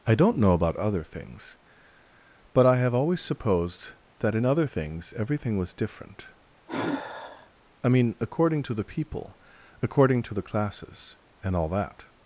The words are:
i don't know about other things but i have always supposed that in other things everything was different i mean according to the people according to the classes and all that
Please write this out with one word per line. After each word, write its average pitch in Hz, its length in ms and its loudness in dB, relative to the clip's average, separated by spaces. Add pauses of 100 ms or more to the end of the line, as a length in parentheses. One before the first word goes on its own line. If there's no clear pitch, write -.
i 117 120 4
don't 170 240 4
know 98 140 6
about 82 240 2
other 98 280 -2
things - 540 -14 (960)
but 127 120 6
i 127 100 6
have 123 180 2
always 156 260 0
supposed 87 720 -2 (280)
that 107 140 0
in 113 120 0
other 147 200 2
things 82 500 -6
everything 117 440 -2
was 90 160 -2
different - 580 -10 (1500)
i 123 60 0
mean 123 320 4
according 160 440 0
to 120 120 -6
the 104 80 -4
people - 520 -8 (460)
according 127 400 4
to - 120 -8
the 101 100 -4
classes - 760 -6 (240)
and 92 140 -2
all 80 120 0
that 90 380 -4 (200)